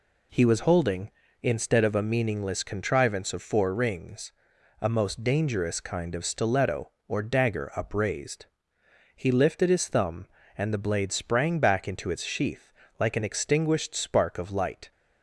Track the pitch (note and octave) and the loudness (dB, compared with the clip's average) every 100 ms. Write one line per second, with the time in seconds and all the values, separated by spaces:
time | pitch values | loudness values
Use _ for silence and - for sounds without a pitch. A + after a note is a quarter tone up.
0 | _ _ _ - A#2+ A2 - F3 B2 F#2 | _ _ _ 4 4 6 4 4 4 -2
1 | G2+ _ _ _ B2 A#2 - A#2+ A2 G#2+ | -8 _ _ _ -2 -2 2 4 4 2
2 | G#2+ A#2 A2+ G#2 G2 F#2 - G2+ - C3+ | 0 0 0 -2 -4 -4 -6 -6 0 2
3 | B2 G2+ F#2 F2 - A2 F#2 G2 B2 F2 | 2 0 -6 -8 0 2 2 0 -2 -4
4 | E2 - - _ _ _ _ _ A2 A2+ | -12 -16 -16 _ _ _ _ _ -2 0
5 | G2 - A2+ D3 D#3 A2 E2+ - - F#2 | 0 -2 0 2 0 0 -2 -6 -6 -6
6 | E2+ F2 - - A2+ C3 C3 C#2+ - _ | -4 -6 -6 -2 0 2 2 0 -8 _
7 | _ G#2+ A2 C3 B2+ E2+ C#2 - - G2+ | _ -4 0 0 2 0 -6 -6 -4 0
8 | G#2+ D2+ C#2+ - - _ _ _ _ _ | 0 -2 -10 -16 -18 _ _ _ _ _
9 | _ _ C3 B2 D3+ - F3+ F3+ - B2 | _ _ 2 4 4 2 2 2 2 0
10 | F2+ F2 F#2+ _ _ - G#2 G#2 G#2 G#2 | 0 -6 -14 _ _ -6 -2 -2 0 0
11 | F#2+ - - A#2 D#3 E3 A#2+ F#2+ - F#2 | -2 -6 0 0 2 2 4 2 -2 -6
12 | F#2+ E2 - - C3 - _ _ - _ | -4 -4 -6 -2 -2 -4 _ _ -20 _
13 | A2 A2+ G#2+ - - D3+ D#3 D#3 - - | -2 0 -4 -6 0 2 2 0 -2 -8
14 | - A2 E2+ - F2+ G2 F2 - - _ | 0 2 2 -4 -6 -4 -4 -6 -20 _
15 | _ _ | _ _